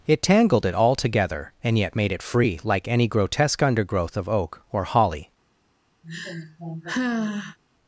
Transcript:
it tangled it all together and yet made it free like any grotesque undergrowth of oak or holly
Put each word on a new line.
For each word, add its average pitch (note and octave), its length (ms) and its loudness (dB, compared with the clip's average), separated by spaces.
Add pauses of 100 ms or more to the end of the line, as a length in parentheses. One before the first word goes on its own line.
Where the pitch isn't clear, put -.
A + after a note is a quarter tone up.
it D#3 160 2
tangled F#3+ 420 4
it F2+ 80 0
all A2+ 220 4
together F#2 680 -2
and A2+ 160 2
yet F#2+ 180 0
made G#2 180 0
it F2 80 -8
free A#2+ 420 0
like G#2 240 -2
any A#2+ 200 2
grotesque A2+ 540 0
undergrowth G2+ 540 0
of G2 140 -6
oak G2+ 400 -2
or F#2+ 160 -2
holly F2 440 2 (2500)